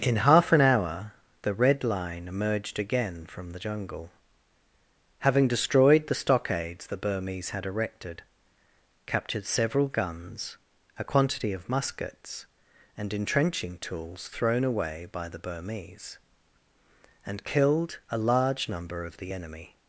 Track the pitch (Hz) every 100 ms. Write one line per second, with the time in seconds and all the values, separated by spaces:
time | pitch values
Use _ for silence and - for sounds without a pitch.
0 | 131 110 127 160 - 156 135 120 87 82
1 | 107 - _ _ 104 101 127 139 123 98
2 | 87 85 87 95 107 104 101 - 101 127
3 | 107 87 85 - 90 90 107 107 92 82
4 | 82 _ _ _ _ _ _ _ _ _
5 | _ _ 139 135 131 120 - 135 135 156
6 | 156 131 - 127 - 90 85 87 - 95
7 | 104 95 95 92 - 101 95 101 110 _
8 | 90 85 - _ _ _ _ _ _ _
9 | - 110 - 107 - - 113 139 139 127
10 | 90 82 87 98 - - _ _ _ -
11 | 107 139 135 - 110 92 - 131 - -
12 | - - - - - _ _ _ _ -
13 | 104 104 101 143 170 - 90 90 - 85
14 | 82 90 - - 117 120 131 110 80 78
15 | 87 90 85 85 90 85 90 110 87 92
16 | - - _ _ _ _ _ _ _ _
17 | - _ - 101 - 143 139 156 170 -
18 | _ 113 110 123 131 135 - 90 87 87
19 | 85 - 92 95 82 80 85 _